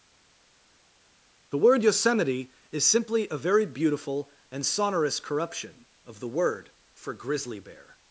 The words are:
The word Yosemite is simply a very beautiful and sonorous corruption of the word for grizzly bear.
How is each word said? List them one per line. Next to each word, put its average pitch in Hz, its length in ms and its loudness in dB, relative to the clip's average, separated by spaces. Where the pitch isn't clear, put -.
The 147 60 -2
word 226 260 6
Yosemite 196 680 2
is 151 120 -2
simply 220 460 2
a 151 60 -4
very 190 280 2
beautiful 143 640 -2
and 139 140 -6
sonorous 185 560 0
corruption 151 640 -6
of 113 140 -18
the 123 80 -8
word 120 440 -2
for - 200 -12
grizzly 123 480 -6
bear. 87 360 -20